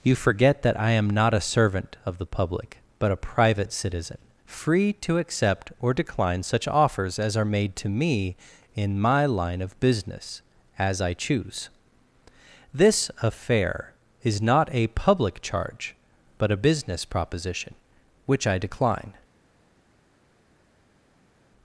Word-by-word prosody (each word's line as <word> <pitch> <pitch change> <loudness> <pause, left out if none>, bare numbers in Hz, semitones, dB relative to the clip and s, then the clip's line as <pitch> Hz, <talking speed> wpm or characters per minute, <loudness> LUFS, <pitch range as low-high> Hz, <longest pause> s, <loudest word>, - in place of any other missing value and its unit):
You 130 0 +5
forget 125 +3 +4
that 115 -2 +2
I 110 +1 +2
am 110 -2 +3
not 110 +2 +3
a 110 - +3
servant 105 -5 +1
of 95 -2 -6
the - - -7
public, - - -5 0.2
but 105 - +1
a 95 - -1
private 110 -1 +2
citizen, 85 -3 -5 0.3
free 195 +6 +1
to 170 -4 -1
accept 170 - -1
or 125 0 +1
decline 95 - -2
such 115 +5 -1
offers 120 -11 +2
as 105 0 -1
are 110 - +2
made 105 -2 -1
to 105 - -5
me 100 - -1 0.4
in 100 -1 -2
my 140 +7 +4
line 90 -8 -2
of 95 +1 -9
business, 125 -6 -1 0.4
as 95 0 0
I 90 -2 -1
choose. 85 - -4 1.0
This 205 +8 +5
affair 110 -2 -1 0.3
is 105 -3 0
not 135 +8 +4
a 120 -3 +2
public 115 - +1
charge, - - -6 0.4
but 105 -1 +1
a - - +2
business 115 - +1
proposition, 90 +1 -6 0.5
which 135 -1 +1
I 95 -3 +3
decline. - - -3
110 Hz, 135 wpm, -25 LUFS, 95-130 Hz, 1.0 s, You